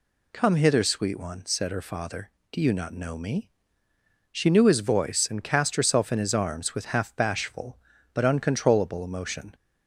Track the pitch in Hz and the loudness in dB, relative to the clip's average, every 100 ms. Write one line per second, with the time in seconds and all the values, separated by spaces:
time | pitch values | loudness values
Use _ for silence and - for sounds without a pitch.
0 | _ _ _ - 226 165 151 139 98 - | _ _ _ 0 2 6 6 4 2 -2
1 | 98 - 87 92 - - 92 95 - 87 | -4 -4 -10 -12 -6 -4 -2 -4 -8 -8
2 | 85 87 101 _ _ - 147 95 82 90 | -8 -10 -12 _ _ -2 0 0 -4 -8
3 | 87 82 87 165 - _ _ _ _ _ | -8 -8 -6 -6 -8 _ _ _ _ _
4 | _ _ _ - 170 185 233 127 104 104 | _ _ _ 0 4 6 6 4 2 0
5 | 80 - - 107 - 143 147 - 131 123 | 2 -2 -2 -6 0 0 0 0 2 2
6 | 110 113 101 110 92 80 85 104 - 120 | 2 -2 0 0 0 -4 -6 -8 -4 -4
7 | 110 - 110 95 - - 127 - _ _ | -4 -2 -2 -2 -8 -10 -14 -14 _ _
8 | _ - 123 143 151 135 131 110 90 87 | _ 0 2 2 0 2 4 4 2 -6
9 | 90 92 92 - 101 - _ _ | -6 -8 -8 -10 -12 -20 _ _